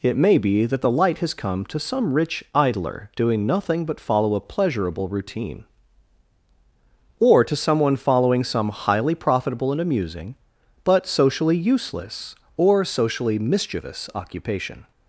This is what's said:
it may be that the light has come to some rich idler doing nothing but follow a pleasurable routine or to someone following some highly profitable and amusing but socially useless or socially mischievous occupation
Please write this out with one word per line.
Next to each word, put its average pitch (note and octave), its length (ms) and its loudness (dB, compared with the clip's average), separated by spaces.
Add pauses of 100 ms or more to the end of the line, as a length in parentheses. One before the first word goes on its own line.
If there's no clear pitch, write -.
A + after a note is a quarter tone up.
it B2 160 0
may F3 220 4
be G2+ 260 2
that B2+ 160 -2
the B2 100 2
light E3 280 0
has E3 160 -4
come F#2+ 300 -4
to - 140 -8
some C3 340 -2
rich D#3+ 300 0 (120)
idler G#2 600 0
doing A2+ 300 2
nothing E3+ 400 -2
but D#3 140 -6
follow G#2+ 340 0
a G2+ 80 0
pleasurable G2 680 -2
routine G2 580 -8 (1500)
or G#3 240 8
to D3 120 0
someone C#3+ 420 2
following B2+ 460 2
some A2 260 -2
highly G#2+ 440 0
profitable C3 580 -2
and D3 80 -4
amusing G2 560 -4 (480)
but F#3 220 4
socially D#3+ 520 2
useless E3+ 760 -4 (200)
or G3 280 4
socially A2+ 540 -2
mischievous G#2+ 760 -4
occupation F#2 720 -8 (220)